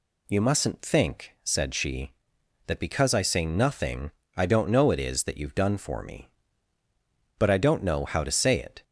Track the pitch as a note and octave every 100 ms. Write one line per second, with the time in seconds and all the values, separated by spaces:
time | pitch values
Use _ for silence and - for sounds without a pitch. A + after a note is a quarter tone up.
0 | _ _ - G2+ A#2 D3+ - - - D#3+
1 | E2+ - - _ - - C#2 - D2 C2
2 | C2+ _ _ _ _ _ - F2 D#2+ -
3 | C3+ A2 F#2+ F#2 D#2+ E2+ C3+ - C2 B1
4 | C#2+ _ _ - F2+ A2 F2 A#2+ C#3+ D2+
5 | C2 B1+ - - D2 - G2 G2+ - A#1
6 | G1+ - - _ _ _ _ _ _ _
7 | _ _ _ _ G2+ G2 C#3+ D#3 F#2 D2
8 | C#2 E2 D2 - - G2+ - - _